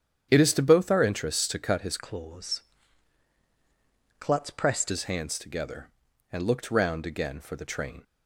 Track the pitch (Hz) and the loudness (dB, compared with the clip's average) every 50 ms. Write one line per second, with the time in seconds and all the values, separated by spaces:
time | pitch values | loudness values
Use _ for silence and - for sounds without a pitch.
0 | _ _ _ _ _ _ 131 135 156 156 - - 139 135 160 175 185 - 196 185 | _ _ _ _ _ _ 6 6 8 6 4 0 6 8 8 6 8 2 2 4
1 | 139 104 98 - - 78 - - - - - 98 - - 101 87 - 90 - - | 4 2 2 -2 -4 -4 -2 -2 -4 -4 -4 -6 0 0 0 0 0 -6 -8 -8
2 | - - 107 90 82 82 82 90 - - - - _ _ _ _ _ _ _ _ | -8 -10 -10 -10 -10 -12 -16 -16 -10 -10 -10 -10 _ _ _ _ _ _ _ _
3 | _ _ _ _ _ _ _ _ _ _ _ _ _ _ _ _ _ _ _ _ | _ _ _ _ _ _ _ _ _ _ _ _ _ _ _ _ _ _ _ _
4 | _ _ _ _ - - 147 143 - - - - - 147 127 - - - 98 - | _ _ _ _ 0 0 0 0 0 -8 -6 0 0 0 0 0 -4 -4 -4 -6
5 | - - 92 85 80 - - - - - 87 82 73 - - - - _ _ _ | -4 -4 -4 -4 -4 -6 -8 -10 -10 -8 -6 -6 -6 -6 -10 -14 -16 _ _ _
6 | _ _ _ _ _ _ - 87 90 107 127 131 - - 113 110 95 87 82 82 | _ _ _ _ _ _ -6 -4 0 0 0 -2 -2 0 2 2 2 2 0 -4
7 | 80 87 78 - 82 69 67 73 - - 80 76 - - - - 76 65 60 - | -6 -8 -4 -4 -4 -4 -6 -10 -12 -12 -12 -10 -10 -10 -8 -8 -8 -8 -10 -16
8 | - _ _ _ _ | -20 _ _ _ _